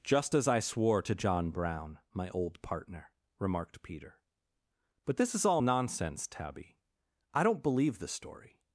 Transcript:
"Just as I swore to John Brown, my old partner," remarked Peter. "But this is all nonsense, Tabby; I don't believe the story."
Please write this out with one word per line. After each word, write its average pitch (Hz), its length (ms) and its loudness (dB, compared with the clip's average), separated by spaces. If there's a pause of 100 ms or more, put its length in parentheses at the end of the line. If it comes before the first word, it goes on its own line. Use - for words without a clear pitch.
"Just 143 320 2
as 139 140 4
I 123 120 4
swore 110 420 2
to - 140 0
John 87 360 0
Brown, 80 480 -4 (140)
my 92 160 -4
old 87 320 -4
partner," - 500 -10 (260)
remarked 90 460 -4
Peter. - 380 -16 (840)
"But - 120 0
this 247 180 2
is 208 100 0
all 175 160 6
nonsense, 123 680 2
Tabby; 73 500 -12 (560)
I 147 100 2
don't 196 200 2
believe 135 360 2
the - 100 -8
story." - 520 -14 (140)